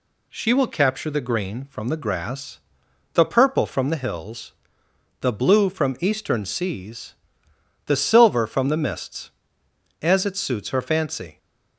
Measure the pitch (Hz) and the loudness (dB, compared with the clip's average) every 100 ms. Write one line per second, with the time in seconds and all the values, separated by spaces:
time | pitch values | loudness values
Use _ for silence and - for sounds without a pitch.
0 | _ _ _ - 226 247 247 - 139 - | _ _ _ -6 0 2 2 2 2 2
1 | 156 143 123 113 95 110 139 - 110 156 | -4 -4 0 -2 -2 -6 -8 -6 -4 -4
2 | 117 90 90 135 - - _ _ _ _ | -2 -2 -4 -8 -10 -18 _ _ _ _
3 | _ - 160 - 262 165 104 - 131 156 | _ 2 4 4 4 2 0 -2 -2 -2
4 | 120 85 85 117 - _ _ _ _ _ | -4 -6 -8 -12 -16 _ _ _ _ _
5 | _ _ 127 104 131 214 196 - 135 127 | _ _ -4 0 4 4 4 0 -2 0
6 | 185 107 - 117 98 - 180 110 95 117 | -2 -2 -2 -2 -2 -4 -4 -6 -10 -14
7 | - _ _ _ _ _ _ _ - 143 | -18 _ _ _ _ _ _ _ -2 -2
8 | - 226 233 123 110 139 131 156 131 82 | 4 6 6 4 0 0 0 0 -2 -4
9 | - - - _ _ _ _ _ _ _ | -10 -16 -18 _ _ _ _ _ _ _
10 | 160 190 196 190 - 110 - 131 - 160 | 0 0 0 -6 -4 -4 -2 -4 -2 -2
11 | 156 - 85 _ _ _ _ | -2 -8 -12 _ _ _ _